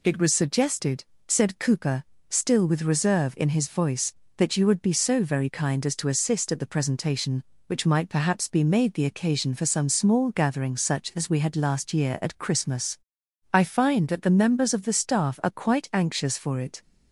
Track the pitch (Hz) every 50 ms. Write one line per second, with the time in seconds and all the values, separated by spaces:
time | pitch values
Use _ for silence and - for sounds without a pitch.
0 | _ 185 160 170 175 160 - - 170 143 - 240 262 285 - - - 143 131 -
1 | - _ - - _ - - - 220 190 190 _ - - 226 - - 147 131 131
2 | - - - - _ _ - - - - 247 220 185 156 165 151 160 156 160 156
3 | - 202 202 175 147 131 131 - 156 147 147 156 147 - - - - 147 127 127
4 | - - - - - - _ - 185 156 - 196 196 202 208 175 - 190 165 -
5 | - - 254 262 196 147 151 135 135 135 - - 156 139 135 135 135 147 139 -
6 | - 139 135 - - - 240 190 - - 180 - 143 - - 156 139 139 131 127
7 | - 156 139 127 - 135 131 127 - - - - - _ 175 151 - 165 151 156
8 | 165 - - 151 147 180 180 - - - - 165 151 151 175 226 254 220 - -
9 | 143 143 - - 175 170 151 139 - 135 127 - 165 156 - 156 143 143 - -
10 | - 202 220 247 262 254 208 - 156 143 135 139 135 131 131 127 - - 147 135
11 | - - - 170 160 - 165 147 147 160 151 156 147 143 139 135 - - - 156
12 | 143 131 127 - - 170 - _ - - 165 - - 147 131 123 - - - _
13 | _ _ _ _ _ _ _ _ _ _ - 185 185 - - - 254 277 285 226
14 | 160 139 170 170 - 185 180 190 214 226 247 240 262 240 - 208 190 226 214 -
15 | - - 262 214 156 139 135 - - 180 _ - - 220 233 285 - - - 196
16 | 175 165 - - - 135 - - - 147 135 127 127 131 - - _ _ _ _
17 | _ _